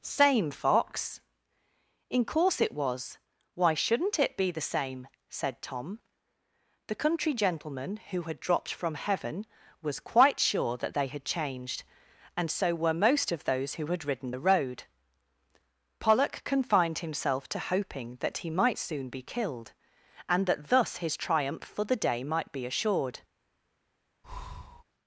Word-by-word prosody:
"Same 270 - +5
fox! 140 - +1 0.9
in 250 -2 +2
course 330 +7 +2
it - - +3
was; 130 -3 -4 0.3
why 175 -3 +3
shouldn't 340 - +2
it 285 - +2
be 190 -1 +1
the 160 -3 -3
same?" 130 -1 -3 0.2
said 130 -4 -4
Tom. 145 - -7 0.9
The 215 - -4
country 310 -1 +1
gentleman 175 - -2
who 185 -5 -5
had 160 -1 -6
dropped 175 - 0
from 165 -3 -3
heaven 200 +2 -3 0.3
was 150 -3 -4
quite 260 +4 +6
sure 120 -11 +2
that - - -5
they 140 -1 +2
had 135 +1 -4
changed, 130 -6 -4 0.5
and 175 -2 -1
so 175 +2 +1
were 165 -1 +1
most 225 - +4
of 170 - -3
those 130 +1 -1
who 155 - -4
had 170 -2 -2
ridden 130 -3 -3
the 125 +1 -5
road. 140 -8 +2 1.1
Pollock 220 +6 +3
confined 205 - +3
himself 140 -5 -2
to - - -3
hoping 135 - -3
that - - -1
he 170 - -6
might 205 +9 +2
soon 140 -5 -4
be 130 +1 -8
killed, 135 - -5 0.6
and 180 +2 +3
that 150 -4 0
thus 255 -2 +4
his 165 -3 -2
triumph 150 -6 -1
for 210 - -3
the 255 +4 +1
day 120 - 0
might 160 +3 -2
be 135 -3 -5
assured. 130 - 0
165 Hz, 150 wpm, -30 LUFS, 140-210 Hz, 1.1 s, quite